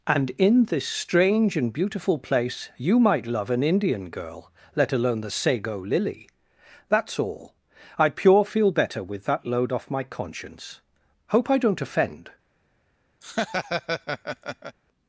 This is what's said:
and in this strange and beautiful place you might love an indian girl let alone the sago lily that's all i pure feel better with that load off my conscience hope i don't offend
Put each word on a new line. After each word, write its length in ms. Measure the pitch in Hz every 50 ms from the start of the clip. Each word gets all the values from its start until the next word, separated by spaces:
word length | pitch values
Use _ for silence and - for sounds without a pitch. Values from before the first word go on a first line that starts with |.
| _
and 240 | - 147 147 135 131
in 340 | - - 190 196 233 254 240
this 220 | - 170 139 -
strange 680 | - - - - - - 175 185 190 214 220 226 202 -
and 160 | 165 127 117
beautiful 460 | 110 143 185 208 - 190 - - 165
place 520 | 135 - - 143 123 123 123 - - - - _
you 220 | - 123 160 220 247
might 280 | 240 214 175 127 -
love 220 | 117 120 110 101 107
an 140 | 123 123 139
indian 460 | 156 175 202 208 175 120 101 95 85
girl 420 | 82 98 85 80 82 85 - _ _ _ - - _
let 160 | 156 139 -
alone 300 | 139 120 120 123 117 110
the 80 | 107
sago 500 | 104 - - - 160 131 110 101 113 107
lily 520 | 98 92 101 135 180 214 175 - - - _ _ _ _ _ _ _ _ - - - _
that's 320 | _ 208 220 220 - - -
all 340 | 123 95 82 - - - _ _ _ _ _ - - - -
i 120 | - 156 151
pure 360 | - - - 190 190 208 202
feel 260 | - - 214 214 196
better 320 | 156 165 127 - - 120 95
with 220 | 92 104 98 -
that 200 | - 139 139 _
load 260 | 123 120 123 123 117
off 200 | 127 120 - -
my 120 | 139 135 131
conscience 760 | 131 - - 104 82 - - - - 80 78 - - - - _ _ _ _ _ _ _ _ _
hope 220 | _ - 233 254 -
i 80 | 269
don't 240 | 269 254 214 - -
offend 500 | 139 - - 165 135 92 76 76 82 - - _ _ _ _ _ _ _ _ _ _ _ _ _ _ _ _ _ - - - - 208 - - 185 - - 185 160 _ - 165 160 _ - 143 - _ 151 143 _ _ - 151 _ - - _ _ _ _ _ _ _